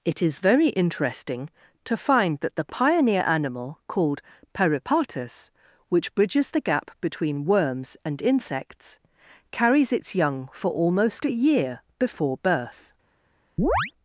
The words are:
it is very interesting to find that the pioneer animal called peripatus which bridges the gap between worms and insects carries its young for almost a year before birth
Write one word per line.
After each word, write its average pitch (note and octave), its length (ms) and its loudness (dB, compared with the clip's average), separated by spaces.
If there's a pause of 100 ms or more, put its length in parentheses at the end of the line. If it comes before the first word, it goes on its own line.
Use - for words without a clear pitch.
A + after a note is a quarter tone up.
it - 200 -2
is D#3+ 160 -2
very B3+ 320 4
interesting D3 800 -2 (340)
to A3 140 -4
find G3+ 420 2
that - 160 -4
the D#3 80 -2
pioneer B3+ 640 2
animal C3+ 600 -2
called D3 360 0 (320)
peripatus D#3 960 -2 (400)
which - 260 0
bridges A3 360 2
the D#4 100 -2
gap - 400 -2
between D3 460 -4
worms C#3+ 580 0
and D3 180 -4
insects - 760 -2 (500)
carries B3 420 2
its - 220 -4
young C#3 380 0
for - 180 -4
almost F3+ 560 0
a - 60 0
year A#3 500 0 (160)
before D3 400 -2
birth D3 540 -4 (1120)